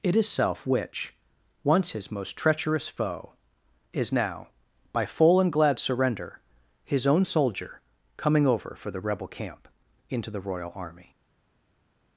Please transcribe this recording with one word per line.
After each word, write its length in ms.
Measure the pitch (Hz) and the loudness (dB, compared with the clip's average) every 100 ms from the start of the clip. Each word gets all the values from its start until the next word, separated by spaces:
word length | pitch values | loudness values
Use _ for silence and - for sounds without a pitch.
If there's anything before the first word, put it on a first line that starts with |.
It 120 | 180 | 2
is 120 | 196 202 | 2 2
Self 380 | - 104 87 | 0 0 0
which, 480 | 127 123 - - - _ _ _ _ _ | 0 -2 -2 -10 -12 _ _ _ _ _
once 280 | 139 175 180 | 2 2 2
His 180 | 107 - | -6 -6
most 260 | 104 98 | -8 -8
treacherous 520 | - 156 156 156 156 - | 0 0 0 0 -2 -4
foe, 460 | - 104 85 - _ _ _ _ _ _ | -4 -4 -4 -12 _ _ _ _ _ _
is 180 | 156 120 | -4 0
now, 360 | 131 101 87 95 _ _ _ _ | 0 -2 -6 -16 _ _ _ _
by 140 | 120 | -4
full 340 | 110 - 160 185 | -4 4 6 6
and 120 | 185 | 4
glad 260 | 151 151 127 | 2 2 2
surrender, 640 | - 123 131 110 90 - _ _ _ _ | -2 2 0 0 -8 -14 _ _ _ _
His 220 | - 139 | -4 0
own 220 | 135 160 | 4 4
soldier 560 | 190 160 135 98 90 - _ _ _ - | 4 4 2 -2 -10 -16 _ _ _ -4
coming 300 | 147 151 143 | 2 4 4
over 280 | 110 - - | 2 -2 -10
for 160 | 107 | -8
the 80 | 92 | -4
rebel 260 | 104 101 98 | -4 -4 -6
camp 400 | - 101 - - _ _ _ _ | -8 -10 -10 -20 _ _ _ _
into 220 | 123 110 | -6 -4
the 80 | 104 | -6
royal 320 | 98 90 87 | -4 -6 -6
army. 340 | 95 85 85 - _ _ _ _ _ _ _ _ _ _ | -8 -10 -12 -20 _ _ _ _ _ _ _ _ _ _